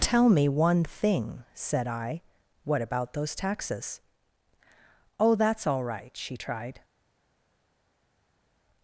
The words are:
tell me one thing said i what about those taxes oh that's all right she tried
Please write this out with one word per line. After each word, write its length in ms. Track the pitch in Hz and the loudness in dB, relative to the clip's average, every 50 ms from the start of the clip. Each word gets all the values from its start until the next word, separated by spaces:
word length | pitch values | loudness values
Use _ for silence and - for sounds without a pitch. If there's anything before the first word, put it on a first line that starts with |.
tell 280 | - - - 240 247 240 | 0 2 4 6 6 8
me 200 | 196 151 143 143 | 8 6 6 4
one 340 | 139 147 160 170 175 175 165 | 4 4 4 4 4 2 2
thing 600 | - - - - 214 202 139 110 113 - 127 120 _ _ | -2 -4 -2 0 0 2 0 -2 -6 -10 -12 -16 _ _
said 340 | - - - - 131 120 | -14 -6 -2 -2 -2 -2
i 360 | 120 117 117 117 117 139 170 _ _ _ _ _ _ _ _ _ | -2 -4 -6 -6 -6 -8 -8 _ _ _ _ _ _ _ _ _
what 180 | 143 147 131 | -2 -2 -2
about 320 | 117 110 123 127 123 - - | -2 -2 -2 -4 -4 -4 -4
those 220 | 147 151 151 - | -6 -6 -6 -6
taxes 640 | - - 190 208 - - - 113 101 - - - - _ _ _ _ _ _ _ _ _ _ _ _ _ _ _ _ _ _ _ _ _ _ _ - | -6 -4 -4 -4 -6 -6 -6 -6 -6 -6 -12 -12 -14 _ _ _ _ _ _ _ _ _ _ _ _ _ _ _ _ _ _ _ _ _ _ _ 2
oh 160 | 214 226 226 | 4 4 4
that's 320 | 202 214 220 220 - - | 4 4 0 0 0 -2
all 160 | 156 139 131 123 | -2 -2 -2 -2
right 340 | 120 113 98 - 123 _ | -6 -6 -8 -12 -16 _
she 200 | - - - 127 | -14 -10 -10 -10
tried 440 | 117 - - 120 110 113 165 175 - _ _ _ _ _ _ _ _ _ _ _ _ _ _ _ _ _ _ _ _ _ _ _ _ _ _ _ _ _ _ _ _ _ _ _ _ _ _ _ _ | -10 -8 -8 -8 -8 -8 -12 -12 -14 _ _ _ _ _ _ _ _ _ _ _ _ _ _ _ _ _ _ _ _ _ _ _ _ _ _ _ _ _ _ _ _ _ _ _ _ _ _ _ _